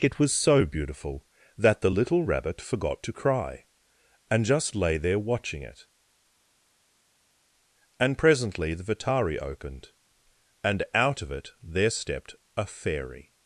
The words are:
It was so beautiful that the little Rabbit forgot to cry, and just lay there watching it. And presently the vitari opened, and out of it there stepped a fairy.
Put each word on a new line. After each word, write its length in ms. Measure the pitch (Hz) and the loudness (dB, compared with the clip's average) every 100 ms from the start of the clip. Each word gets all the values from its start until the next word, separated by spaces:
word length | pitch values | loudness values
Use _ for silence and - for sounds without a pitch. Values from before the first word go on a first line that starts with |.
It 160 | 139 - | 0 2
was 160 | 147 | 2
so 320 | - - 143 | 4 4 4
beautiful 600 | 82 78 71 76 73 67 _ _ _ - | 4 -2 -6 -6 -8 -10 _ _ _ 2
that 240 | 107 107 | 4 4
the 100 | 95 | 2
little 340 | 95 123 175 | 2 2 2
Rabbit 380 | 147 69 78 - | 2 -2 -2 -8
forgot 420 | - 110 80 69 | -6 -2 -2 -4
to 100 | - | -8
cry, 500 | - 139 131 71 64 _ _ _ _ _ _ _ | -2 -2 0 -4 -10 _ _ _ _ _ _ _
and 140 | 117 | 0
just 320 | 104 147 - | 4 2 0
lay 220 | 104 87 80 | 0 0 2
there 220 | 85 101 | 2 0
watching 420 | 107 120 - 73 | 0 -4 -4 -10
it. 240 | 62 - - _ _ _ _ _ _ _ _ _ _ _ _ _ _ _ _ _ _ _ _ _ | -12 -16 -20 _ _ _ _ _ _ _ _ _ _ _ _ _ _ _ _ _ _ _ _ _
And 200 | 131 135 | 0 4
presently 560 | 160 143 117 90 80 | 4 6 0 -2 -2
the 100 | 82 | -2
vitari 560 | 95 107 - 131 92 76 | -4 -4 0 0 0 -2
opened, 520 | 69 67 71 65 - _ _ _ _ _ _ _ | -6 -8 -10 -12 -18 _ _ _ _ _ _ _
and 180 | 101 101 - | -2 0 0
out 280 | 110 131 139 | 2 2 0
of 100 | 69 | -8
it 200 | 69 - _ | -8 -10 _
there 280 | 82 85 110 | -4 2 2
stepped 440 | - - 67 - - _ - | 0 -6 -8 -8 -20 _ -6
a 80 | |
fairy. 680 | 101 - - 76 64 64 67 _ | -6 -6 -4 -4 -6 -12 -20 _